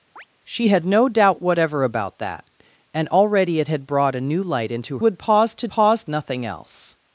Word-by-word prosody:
She 235 -3 -1
had 185 -4 +3
no 215 +7 +4
doubt 200 -6 +3
whatever 165 -5 +1
about 115 -6 -3
that, - - -9 0.4
and 155 0 -3
already 190 -2 +3
it 150 - 0
had 150 -3 -4
brought 140 -2 +1
a 125 - -5
new 155 +8 -2
light 125 - -3
into 120 +3 -7
would 225 -6 +1
pause 220 +1 +2
to 240 - -5
pause 220 +1 +2
nothing 140 -5 -5
else. 110 - -13
165 Hz, 185 wpm, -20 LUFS, 140-210 Hz, 0.4 s, no